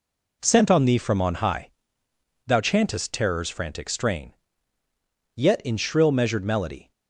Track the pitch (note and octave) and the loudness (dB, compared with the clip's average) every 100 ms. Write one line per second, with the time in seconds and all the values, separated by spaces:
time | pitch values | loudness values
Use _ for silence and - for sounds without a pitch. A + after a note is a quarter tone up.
0 | _ _ _ _ - A#3 G#3+ F3 B2+ A#2+ | _ _ _ _ 2 4 6 4 4 2
1 | - G2+ F#2 E2+ G#2 E2+ - _ _ _ | 2 0 0 0 -4 -4 -10 _ _ _
2 | _ _ _ _ - A#2 - G3+ A3 F#2 | _ _ _ _ 0 0 2 0 0 -4
3 | - - G#2 E2+ E2+ - E2 D2 C#2+ - | -8 -4 -2 -2 -6 -8 -10 -10 -10 -4
4 | A#2+ E2+ B1 _ _ _ _ _ _ _ | -4 -4 -8 _ _ _ _ _ _ _
5 | _ _ _ - D3 A3+ - A2 - D#3 | _ _ _ 0 0 0 -2 -4 -2 2
6 | D#3+ C3 A#2+ A2+ G2 A2 E2 D2+ - _ | 4 2 0 -2 -2 -4 -4 -10 -18 _